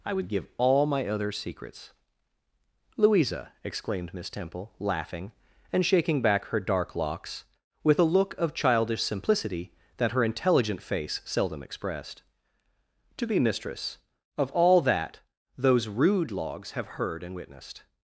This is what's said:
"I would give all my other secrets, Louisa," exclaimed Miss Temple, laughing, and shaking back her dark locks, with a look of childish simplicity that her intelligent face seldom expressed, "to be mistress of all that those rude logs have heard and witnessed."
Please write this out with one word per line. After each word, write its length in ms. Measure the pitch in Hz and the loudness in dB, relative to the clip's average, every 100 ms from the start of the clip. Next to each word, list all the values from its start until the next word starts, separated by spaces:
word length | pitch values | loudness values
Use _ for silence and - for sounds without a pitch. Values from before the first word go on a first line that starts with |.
"I 100 | 104 | -4
would 160 | 95 92 | -4 -2
give 180 | 101 - - | -4 -4 0
all 300 | 127 135 151 | 4 4 2
my 200 | 139 98 | 0 -2
other 240 | 107 104 | -2 -2
secrets, 600 | - - 80 58 - - _ _ _ _ _ _ _ _ _ _ - | -4 -8 -10 -14 -14 -20 _ _ _ _ _ _ _ _ _ _ 4
Louisa," 560 | 214 202 143 76 - _ | 6 6 4 -2 -8 _
exclaimed 520 | 104 - - 98 87 | -8 -6 -4 -4 -4
Miss 160 | 95 85 | -8 -8
Temple, 440 | 104 85 87 101 _ | -8 -8 -8 -12 _
laughing, 520 | 101 85 - 85 98 _ _ _ _ | -2 -2 -4 -8 -10 _ _ _ _
and 140 | 185 | -2
shaking 380 | 180 180 160 147 | 2 2 2 2
back 220 | 113 101 | 2 0
her 140 | - 107 | 0 -4
dark 360 | 92 95 87 | 0 0 0
locks, 500 | - 78 80 - - _ _ _ _ | -4 -4 -4 -10 -14 _ _ _ _
with 180 | 151 147 | 2 4
a 80 | 165 | 4
look 260 | 180 196 - | 4 2 -2
of 160 | 170 | -4
childish 500 | - 135 117 113 113 | 0 2 2 0 -2
simplicity 720 | - 101 - 208 104 87 90 _ _ - | -4 -2 0 0 0 -6 -8 _ _ -2
that 140 | 117 | 0
her 120 | 127 | 2
intelligent 580 | 113 113 185 160 107 92 | 0 0 2 4 2 -4
face 400 | - 92 73 - - | -4 -4 -4 -8 -4
seldom 360 | - 95 78 | -2 -2 -4
expressed, 600 | - - 98 78 - - _ _ _ _ _ _ _ _ _ - | -10 -8 -6 -6 -10 -18 _ _ _ _ _ _ _ _ _ -8
"to 100 | 226 | 0
be 120 | 202 | 4
mistress 580 | 120 - 82 65 - - _ _ _ - | 4 2 -6 -8 -10 -12 _ _ _ -4
of 140 | 131 | -2
all 280 | 170 175 185 | 2 6 6
that 400 | 131 90 80 - _ _ _ - | 6 0 -2 -12 _ _ _ 0
those 320 | 131 127 110 | 4 4 2
rude 420 | 104 165 202 151 | 2 2 2 -2
logs 400 | 95 80 82 - | -4 -6 -8 -8
have 240 | 131 110 - | -8 -8 -4
heard 260 | 107 82 | -4 -4
and 140 | 87 92 | -8 -10
witnessed." 480 | 78 67 - - _ _ | -10 -16 -18 -20 _ _